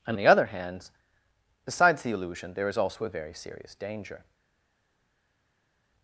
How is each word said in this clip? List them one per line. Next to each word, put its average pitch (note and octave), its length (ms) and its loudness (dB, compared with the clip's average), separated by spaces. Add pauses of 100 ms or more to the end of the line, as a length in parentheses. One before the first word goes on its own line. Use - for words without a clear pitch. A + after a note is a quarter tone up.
And, A2+ 100 -2
the G2+ 100 2
other E3+ 200 8
hand, F#2 440 -10 (720)
besides E3+ 380 4
the B2 80 -4
illusion F2+ 440 -6
there G2+ 140 0
is G2 80 -2
also G2+ 280 -2
a G#2+ 40 -6
very E2 240 -8
serious - 420 -14
danger. G2+ 520 -12 (1800)